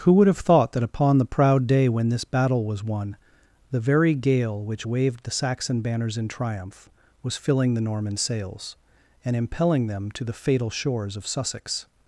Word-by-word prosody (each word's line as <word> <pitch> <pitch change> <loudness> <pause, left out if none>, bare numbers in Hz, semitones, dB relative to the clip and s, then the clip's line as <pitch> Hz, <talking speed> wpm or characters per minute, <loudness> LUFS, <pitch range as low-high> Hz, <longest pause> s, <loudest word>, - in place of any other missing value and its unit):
Who 180 - +7
would 205 +2 +8
have 195 0 +2
thought 165 -4 +6
that 125 - -2
upon 140 +4 +3
the 125 - 0
proud 135 -3 +4
day 135 0 +5
when 115 -1 +1
this 120 -1 -1
battle 130 -2 +1
was 105 -1 -5
won, 105 -2 -6 0.5
the 130 -2 -2
very 150 +6 +4
gale 125 -5 0
which 110 +2 -7
waved 120 +1 -1
the 115 - -8
Saxon 125 -1 -2
banners 115 -1 -3
in 110 -1 -4
triumph, 105 -5 -8 0.3
was 125 - -4
filling 130 -4 +1
the 115 - -1
Norman 105 -2 -4
sails, 105 -1 -4 0.5
and 125 - -1
impelling 125 +1 0
them 100 +1 -7
to 130 - -8
the 115 -1 -7
fatal 130 -5 0
shores 105 -8 -4
of 100 - -11
Sussex? - - -4
120 Hz, 190 wpm, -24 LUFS, 110-135 Hz, 0.5 s, would